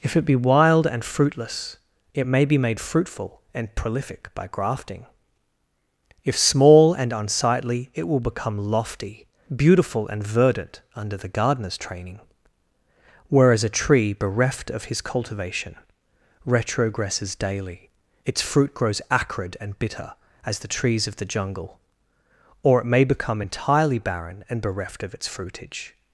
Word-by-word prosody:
If - - -1
it 160 - +2
be 140 - +4
wild 155 +6 +6
and 120 -5 -5
fruitless 145 -6 -3 0.4
it 135 - -2
may 130 +2 +3
be 145 +1 +3
made 115 -5 -1
fruitful - - -4
and 115 -2 -8
prolific 125 +4 -7
by - - -9
grafting. - - -6 1.2
If - - -1
small 155 +4 +9
and 125 -7 -3
unsightly 120 +4 -1
it - - -6
will 140 -5 0
become 110 -3 -5
lofty, 110 -1 -5 0.3
beautiful 145 - +4
and 105 0 -7
verdant 120 +5 0
under 105 -1 -8
the 95 - -11
gardener's 110 -2 -1
training 90 +3 -12 1.1
whereas 125 -5 +6
a 110 0 -4
tree 115 -9 +3
bereft 120 +6 -2
of 110 -2 -7
his 115 0 -4
cultivation, 110 -7 -6 0.7
retrogresses 110 -5 -1
daily, 95 -3 -7 0.3
its - - -1
fruit 140 -1 +1
grows 105 -5 -2
acrid 90 -1 -2
and 100 -1 -11
bitter 110 -5 -7 0.3
as - - -4
the - - -13
trees 115 -5 0
of 105 - -9
the 100 - -8
jungle 95 -1 -7 0.8
or 125 -3 +5
it - - -10
may 125 +2 +5
become 115 -5 -2
entirely 140 - +1
barren 90 0 -8
and 120 -2 -5
bereft 100 -3 -6
of - - -12
its - - -5
fruitage. - - -11
115 Hz, 140 wpm, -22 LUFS, 100-130 Hz, 1.2 s, small